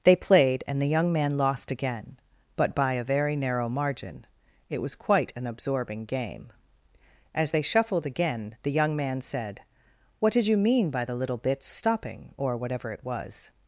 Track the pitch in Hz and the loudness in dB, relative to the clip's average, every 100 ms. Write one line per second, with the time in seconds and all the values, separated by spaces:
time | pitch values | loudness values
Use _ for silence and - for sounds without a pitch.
0 | 185 180 - 185 131 127 - 139 143 156 | 8 6 6 6 6 0 -4 -2 0 2
1 | 175 165 143 143 135 131 - 127 131 117 | 2 2 0 2 0 0 -6 -4 -4 -4
2 | - - _ _ _ - 135 143 135 127 | -10 -18 _ _ _ -2 0 2 0 0
3 | 120 139 147 147 131 123 120 127 147 131 | 0 0 0 0 0 0 -2 -2 -2 -4
4 | 98 127 - _ _ _ _ 147 139 - | -10 -14 -18 _ _ _ _ -4 -4 -4
5 | - 196 123 - 123 113 - 135 120 110 | 2 2 2 -6 -6 -4 -2 -2 -2 -8
6 | 110 131 113 55 - _ _ _ _ _ | -4 -4 -4 -8 -16 _ _ _ _ _
7 | _ _ _ 156 156 156 147 220 220 180 | _ _ _ -2 0 0 2 0 2 0
8 | 143 127 170 117 107 - 147 147 156 151 | -2 -2 -2 -2 -8 -6 -2 2 0 0
9 | 139 131 - 131 107 101 _ _ _ _ | -2 -2 -2 -4 -6 -10 _ _ _ _
10 | _ _ 214 240 208 208 208 254 175 131 | _ _ 2 4 4 4 4 4 2 0
11 | 123 123 127 123 127 135 - - 226 226 | -2 -2 -2 0 0 -2 -2 -2 0 -2
12 | 117 98 - - 139 120 123 127 117 104 | -4 -12 -16 -4 -2 -2 -4 -4 -6 -8
13 | 127 120 64 - - _ | -6 -6 -6 -8 -10 _